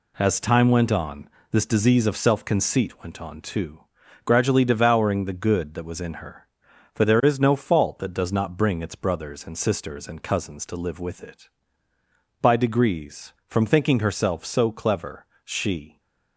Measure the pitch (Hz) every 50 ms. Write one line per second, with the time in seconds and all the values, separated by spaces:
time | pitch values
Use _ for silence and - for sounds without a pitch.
0 | _ _ _ - 101 98 - - - 113 120 120 123 123 123 120 117 113 110 90
1 | 80 73 71 73 - _ _ _ _ _ - 110 - _ 113 107 98 123 123 123
2 | 113 107 92 - - 120 110 98 - - 110 98 - - - 135 113 - - _
3 | - 85 82 - 85 78 76 78 - - - 113 90 76 76 - _ _ _ _
4 | _ - - _ _ - 120 123 123 135 131 131 131 120 120 107 117 120 120 113
5 | 107 104 101 101 98 92 92 90 110 110 107 92 80 76 78 85 80 82 82 82
6 | 90 85 80 - - - - - _ _ _ _ _ _ _ _ _ _ _ -
7 | 110 104 110 113 131 147 143 131 135 139 143 131 - - 170 156 117 80 - -
8 | - 95 90 95 90 87 98 98 98 92 92 90 107 107 92 82 82 80 - _
9 | - 95 90 78 78 73 71 69 - 82 82 - - 110 101 - - 82 71 73
10 | 76 - 82 80 - - 107 87 - - 73 73 - - 87 87 87 90 80 82
11 | 90 90 87 - - 78 - _ - _ _ _ _ _ _ _ _ _ _ _
12 | _ _ _ _ _ _ _ _ - 123 120 117 123 117 110 120 123 110 90 80
13 | 73 73 - - - - _ _ _ _ - 113 113 104 - 156 135 - 135 113
14 | 107 104 - - 113 95 85 80 - - - 131 117 113 110 - - 113 101 87
15 | - 71 71 - _ _ _ _ _ - - - - 107 90 78 73 - _ _
16 | _ _ _ _ _ _ _